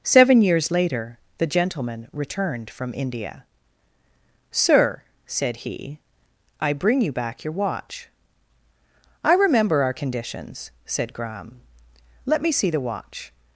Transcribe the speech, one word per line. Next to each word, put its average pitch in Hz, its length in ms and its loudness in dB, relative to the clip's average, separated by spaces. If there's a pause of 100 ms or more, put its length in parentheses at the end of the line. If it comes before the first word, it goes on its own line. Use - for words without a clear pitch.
Seven 254 380 8
years 175 300 2
later 135 480 -2 (180)
the 165 100 0
gentleman 131 640 -2
returned 143 600 -4
from 127 240 -8
India. 117 500 -6 (1040)
"Sir," 170 540 2 (240)
said 120 300 -4
he, - 420 -10 (600)
"I 147 140 -2
bring 214 280 0
you 170 100 0
back 120 320 -6
your 156 100 -8
watch." 170 560 -8 (1120)
"I 320 120 6
remember 220 480 4
our 131 100 0
conditions," 123 800 -8 (160)
said 117 260 -4
Graham. 110 480 -10 (640)
"Let 294 160 0
me 339 100 0
see 185 200 0
the 151 100 -2
watch. - 500 -8 (240)